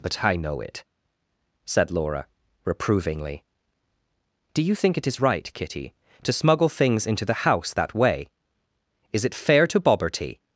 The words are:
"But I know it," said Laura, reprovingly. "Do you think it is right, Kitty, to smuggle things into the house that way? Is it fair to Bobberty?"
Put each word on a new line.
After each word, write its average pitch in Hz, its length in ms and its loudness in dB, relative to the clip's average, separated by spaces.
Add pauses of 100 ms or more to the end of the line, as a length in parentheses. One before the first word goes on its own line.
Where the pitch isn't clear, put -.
"But - 220 -6
I 101 120 2
know 78 260 -4
it," - 220 -12 (800)
said - 280 0
Laura, 76 360 -4 (380)
reprovingly. 78 800 -2 (1120)
"Do 156 80 2
you 185 100 0
think 185 220 2
it - 120 -2
is 127 140 -2
right, 123 320 0
Kitty, 71 400 -10 (300)
to 127 100 -2
smuggle 160 360 4
things 123 380 0
into 110 180 -2
the 113 200 -2
house 104 300 0
that 82 220 -2
way? 107 320 2 (840)
Is 107 120 0
it - 100 -2
fair 151 320 4
to 190 140 0
Bobberty?" 85 560 0 (180)